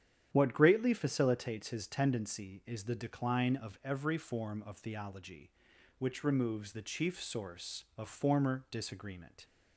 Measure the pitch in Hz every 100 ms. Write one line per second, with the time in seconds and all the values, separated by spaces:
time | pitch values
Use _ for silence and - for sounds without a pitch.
0 | _ _ _ 139 139 - 156 220 240 226
1 | 139 - 131 120 - 107 - 113 - -
2 | 139 123 104 - 95 95 - 117 104 117
3 | 113 - 120 123 123 135 110 92 135 139
4 | 147 160 - 120 107 107 104 101 113 107
5 | 104 95 92 82 - _ _ - - _
6 | 131 - 147 135 120 110 104 110 107 -
7 | 165 175 - 117 95 85 - - - -
8 | 110 - 143 143 135 131 - 117 - 95
9 | 104 92 73 - - _ _